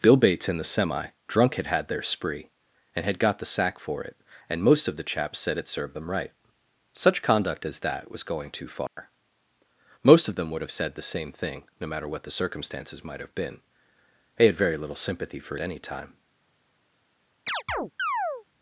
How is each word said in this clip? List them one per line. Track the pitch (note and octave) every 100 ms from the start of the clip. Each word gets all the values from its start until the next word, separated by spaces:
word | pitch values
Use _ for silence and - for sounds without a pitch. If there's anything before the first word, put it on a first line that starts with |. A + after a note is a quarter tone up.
Bill | G#2+
Bates | C3 A2 E2+ -
and | E2+
the |
Semi | D#2 - F2+ D2 - _ -
drunk | G#2+ A#2+
had | - -
had | E2 -
their | D#2+
spree | - - F2 D2 - _ _ _ _
and | -
had | F2 G2
got | G#2+ -
the |
sack | - - F2+ -
for | - C#2
it | - - _ - -
and | E2
most | G#2 D3 -
of | D2+
the |
chaps | D#2 - D2+ -
said | - D#2+
it | -
served | - C#2+
them | D#2 E2
right. | F#2+ - _ _ _ _ _ _
Such | - F#3+ F#3
conduct | - A2 F2+ D#2
as | D#2 -
that | E2 C#2 -
was | -
going | - E2 C#2+
too | - -
far. | - C2+ - - _ _ _ _ _ _ _ _ -
Most | - E3 -
of |
them | F2 E2
would | D#2+
have | D2+
said | - D#2+
the | D2
same | - F2 D2+
thing | - E2 C2+ - _
no |
matter | D#2 D#2 D2+
what | D2+
the | -
circumstances | - F#2 - - C#2+ C#2+ C#2+
might | D#2+ C#2
have | -
been. | - D#2 B1+ _ _ _ _ _ _ _ -
They | A2+
had | E2
very | F#2
little | D#2 D2+
sympathy | - - F2+ - C#2
for | - D2
any | F2 D#2+
time. | - C2+ D2 - _ _ _ _ _ _ _ _ _ _ _ _ - - C6 A4+ A3+ - C6+ B5+ F5+ C5 G4+ _